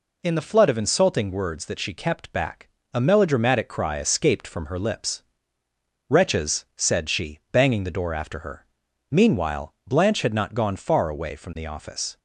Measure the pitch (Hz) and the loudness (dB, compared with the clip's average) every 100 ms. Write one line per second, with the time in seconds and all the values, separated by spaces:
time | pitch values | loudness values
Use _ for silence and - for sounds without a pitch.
0 | _ _ 175 160 - 214 190 113 104 - | _ _ -2 -2 2 4 6 4 -2 2
1 | 185 135 98 95 92 78 - - - - | 2 2 -2 -4 -4 -6 -8 -8 -8 -6
2 | 165 165 - 92 80 - - _ _ 123 | -6 -6 -6 -6 -6 -8 -20 _ _ 0
3 | 135 208 185 131 117 123 95 - 85 73 | 4 4 4 4 4 2 0 -4 -4 -2
4 | 71 - 156 104 - - 76 90 107 95 | -2 2 2 2 -4 -10 -6 -4 -4 -6
5 | - - _ _ _ _ _ _ _ _ | -8 -10 _ _ _ _ _ _ _ _
6 | _ 143 185 98 76 - _ - - 95 | _ 4 4 0 -2 -6 _ -6 -2 0
7 | 80 - 80 76 _ 123 135 110 90 92 | -2 -4 -6 -10 _ 2 2 2 -2 -4
8 | 87 78 78 76 76 - _ _ _ _ | -4 -4 -8 -10 -12 -14 _ _ _ _
9 | _ 151 226 110 78 73 73 _ - 135 | _ 4 4 4 -2 -4 -8 _ -2 2
10 | 202 208 120 110 98 113 107 95 - 156 | 2 2 -2 -2 -2 -2 -2 -2 0 0
11 | 85 76 78 71 - 80 80 76 - - | 0 -4 -8 -8 -12 -10 -8 -10 -12 -10
12 | - - | -10 -8